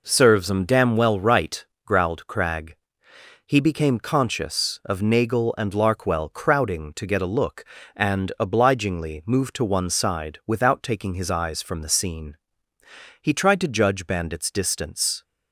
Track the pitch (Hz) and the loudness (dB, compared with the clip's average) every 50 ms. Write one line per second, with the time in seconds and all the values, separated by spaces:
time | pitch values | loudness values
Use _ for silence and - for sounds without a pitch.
0 | _ - - - 135 117 110 101 87 95 98 95 92 87 127 131 127 120 113 110 | _ -2 4 6 8 8 8 6 4 0 -2 -2 2 4 4 4 4 4 4 4
1 | 117 113 107 95 92 113 120 101 82 - - - - _ _ _ _ - 104 92 | 4 4 2 2 2 2 2 2 2 -2 -10 -14 -14 _ _ _ _ 0 2 2
2 | 87 82 85 - - - - 107 92 85 82 80 80 80 - _ _ _ _ _ | 2 2 -2 -6 -10 -8 -4 -2 -2 -2 -2 -6 -8 -12 -20 _ _ _ _ _
3 | _ _ - - - - - _ _ _ 147 143 139 160 143 - 151 143 123 110 | _ _ -20 -20 -20 -20 -20 _ _ _ 2 4 4 2 0 2 0 0 0 -2
4 | - - - 147 131 110 - - 73 69 - - - - - - _ - 101 90 | -4 -2 0 0 0 0 -2 -6 -6 -6 -4 -4 -4 -4 -6 -10 _ -6 -4 -2
5 | 104 107 117 120 120 117 123 120 117 117 - - 110 101 92 104 110 110 107 - | 0 2 2 2 2 2 0 0 0 -2 -2 -4 -4 -4 0 2 2 2 2 0
6 | - 98 85 78 78 76 _ - - 156 147 143 131 104 90 80 78 73 76 - | -2 -2 -2 -2 -2 -6 _ -4 2 2 2 2 2 -2 -4 -6 -8 -12 -12 -12
7 | 107 90 101 95 92 90 101 139 120 76 _ - - _ - - - - _ - | -4 -2 -2 -2 -2 -2 -2 -2 -2 -2 _ -12 -20 _ -20 -20 -20 -20 _ -2
8 | 104 101 98 95 95 92 - _ - 92 107 113 120 135 135 117 104 101 90 85 | 0 0 0 0 -2 -4 -2 _ -4 0 2 4 4 4 2 2 -2 -4 -4 -4
9 | 82 78 78 76 78 110 127 131 131 123 _ - 123 98 98 92 90 87 - - | -6 -8 -10 -10 -4 -2 -2 -2 -2 -4 _ -4 -2 0 0 0 0 -2 -2 -2
10 | - 104 87 80 78 78 78 - _ - 113 107 123 123 143 - - - 117 98 | -2 -2 -2 -4 -6 -10 -12 -12 _ -6 -2 2 2 2 2 0 -4 -6 -6 -4
11 | - 98 90 92 92 87 92 85 85 82 78 - - - 90 82 78 78 - - | -4 -6 -6 -4 -4 -4 -2 -2 -2 -4 -6 -8 -8 -8 -10 -8 -4 -2 -2 -2
12 | - 90 82 80 78 76 73 _ _ _ _ _ _ _ _ _ _ _ - - | -2 -4 -8 -8 -10 -12 -14 _ _ _ _ _ _ _ _ _ _ _ -20 -20
13 | - - - _ _ 156 147 - - 196 202 185 185 151 113 107 107 98 98 95 | -20 -20 -20 _ _ -2 -2 2 2 2 2 2 0 -4 2 2 2 2 2 -2
14 | 90 - 95 87 85 80 82 82 - - _ 101 90 - - - 80 78 82 - | -6 -4 -4 -4 -2 -4 -6 -6 -8 -4 _ -2 -2 -2 -4 -4 -6 -10 -4 -4
15 | - - - - _ _ _ _ _ _ | -4 -4 -4 -6 _ _ _ _ _ _